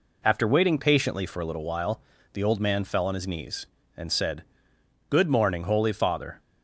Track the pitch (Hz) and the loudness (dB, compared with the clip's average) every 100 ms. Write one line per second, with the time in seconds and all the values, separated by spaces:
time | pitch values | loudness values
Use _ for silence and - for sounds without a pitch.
0 | _ _ 110 - 107 143 185 151 151 143 | _ _ 0 2 2 4 4 2 4 2
1 | 135 95 95 90 82 80 80 82 87 110 | 2 -4 -6 -4 -6 -4 -4 -4 -4 -4
2 | _ _ _ 98 104 107 104 101 98 98 | _ _ _ -2 0 2 2 0 0 -2
3 | 92 95 92 82 64 - - _ _ - | 0 -2 -4 -6 -6 -12 -14 _ _ -12
4 | 82 - 87 76 - _ _ _ _ _ | -6 -2 -4 -6 -14 _ _ _ _ _
5 | _ 151 180 127 101 87 87 107 110 101 | _ 0 2 2 2 0 0 0 0 0
6 | 98 82 71 - _ _ | 0 0 -8 -14 _ _